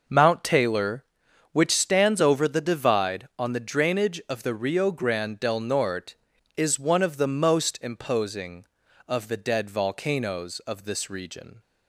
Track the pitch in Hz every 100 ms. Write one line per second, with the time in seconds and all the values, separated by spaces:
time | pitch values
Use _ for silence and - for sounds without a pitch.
0 | _ 139 156 170 - 151 120 107 101 120
1 | _ _ _ _ _ - 160 - - 190
2 | 208 202 151 139 151 151 156 165 127 104
3 | 95 95 127 - 123 123 113 143 156 190
4 | 208 170 - 123 127 110 127 175 196 165
5 | 123 110 107 104 120 113 113 139 107 90
6 | - - _ _ _ - 156 143 139 175
7 | 185 139 139 139 165 165 - - 123 117
8 | - 120 104 104 90 87 104 _ _ _
9 | - 123 107 110 120 113 101 104 98 -
10 | 151 143 110 90 87 - - 101 98 98
11 | - 98 90 - 82 113 _ _